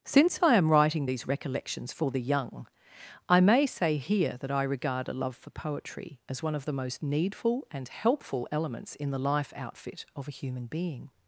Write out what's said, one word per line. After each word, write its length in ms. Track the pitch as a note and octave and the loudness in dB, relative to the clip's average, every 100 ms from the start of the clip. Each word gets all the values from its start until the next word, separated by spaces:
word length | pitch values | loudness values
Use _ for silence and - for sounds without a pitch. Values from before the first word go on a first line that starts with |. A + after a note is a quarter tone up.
Since 360 | - C4+ E4+ - | 6 6 6 4
I 140 | E4 | 4
am 140 | A3+ D#3 | 6 6
writing 360 | D3+ D3+ D#3 | 6 4 2
these 240 | C3+ C3 - | -2 -4 -2
recollections 640 | C#3 - B2+ - - B2 | -4 -2 -6 -6 -8 -10
for 180 | - C#3+ | -2 -2
the 120 | B2+ | 0
young, 460 | A#2+ C#3 B2 B2 A#2+ _ _ - - - - | 0 -2 -2 -10 -16 _ _ -20 -20 -20 4
I 140 | F3+ | 6
may 260 | F#3 B3 D4 | 8 6 2
say 300 | - E3 D3+ | 0 0 0
here 400 | B2+ G#3 C3+ B2 | 0 0 0 -2
that 120 | C3+ | -4
I 120 | C#3 | -2
regard 460 | C3+ C3+ C#3 B2+ C3 | 0 -2 -2 -2 -4
a 40 | |
love 220 | C3 C3 | -4 -4
for 140 | B2 - | -6 -14
poetry 680 | - D#3 C#3+ - - - C#3 - | -8 -6 -6 -8 -10 -12 -14 -10
as 120 | C3 | -6
one 140 | D#3+ | -4
of 100 | D3+ | -2
the 80 | C#3 | -2
most 300 | C#3 B2+ - | -4 -4 -4
needful 640 | C#3+ D3 F#3 - A#3 B3 - | -2 0 0 0 -2 -2 -6
and 180 | C#3 C3 | -10 -10
helpful 580 | - A3+ C#4+ - B2+ - | -2 0 0 -2 -4 -2
elements 440 | D3+ D#3+ A#2 - | -2 -2 -6 -10
in 160 | - C#3+ | -6 -4
the 80 | C3+ | -2
life 340 | C#3 D3 C#3 - | 0 0 -2 -8
outfit 480 | A#2+ - - - - | -10 -10 -12 -12 -12
of 120 | - C3+ | -10 -10
a 40 | |
human 360 | - C3 B2+ A#2+ | -8 -8 -6 -6
being. 440 | D#3+ F3+ B2+ B2+ _ | -4 -4 -6 -14 _